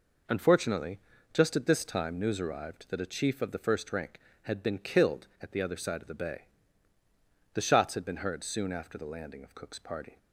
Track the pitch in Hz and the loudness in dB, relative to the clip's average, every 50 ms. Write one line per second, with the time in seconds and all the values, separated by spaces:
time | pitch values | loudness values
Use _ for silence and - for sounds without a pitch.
0 | _ _ _ _ _ - 113 107 - 160 180 165 - 120 104 85 73 82 98 - | _ _ _ _ _ -4 -4 4 8 6 6 6 6 0 -2 -2 -2 -6 -8 -10
1 | _ _ - - _ _ - - 160 156 - 151 123 - 160 - - - - 95 | _ _ -20 -20 _ _ 4 4 4 4 4 0 4 4 2 2 2 -2 -2 -2
2 | 82 80 87 87 101 113 107 95 90 80 73 71 76 80 - _ - _ - 90 | -2 0 -2 -2 0 0 0 0 -2 -4 -4 -6 -8 -10 -10 _ -8 _ -4 -4
3 | 90 - - - 143 139 131 - 120 101 101 92 - 113 110 - - - - 98 | -4 -6 -2 0 0 0 2 0 -4 -4 -4 -2 2 2 2 2 0 -4 -4 -4
4 | 80 - - - _ - _ _ _ - 110 98 - 117 101 92 - - - 180 | -4 -6 -12 -20 _ -20 _ _ _ -4 -4 -2 0 -2 -2 -2 -6 2 6 6
5 | 165 92 71 64 - _ _ _ - - - 98 95 87 87 - - 98 85 80 | 6 6 4 -4 -10 _ _ _ -18 -6 -2 -2 -2 -2 -4 -4 -4 -4 -4 -4
6 | - - 80 73 87 82 69 - - _ _ _ _ _ _ _ _ _ _ _ | -6 -12 -8 -6 -4 -6 -6 -8 -12 _ _ _ _ _ _ _ _ _ _ _
7 | _ _ _ _ _ _ _ _ _ _ _ - - - 143 120 - - - 107 | _ _ _ _ _ _ _ _ _ _ _ -2 4 6 6 6 6 4 -2 -6
8 | 92 101 90 85 98 98 85 73 - - - 113 101 92 90 85 85 - - - | -6 -6 -6 -4 -4 -4 -4 -4 -8 -6 -2 -2 -2 -2 -4 -6 -8 -10 -12 -10
9 | 80 76 80 82 78 71 67 69 67 - _ - - - - - _ - 85 78 | -8 -8 -8 -10 -10 -12 -14 -16 -18 -18 _ -16 -16 -14 -14 -16 _ -8 -8 -8
10 | 71 - - _ _ _ | -8 -12 -18 _ _ _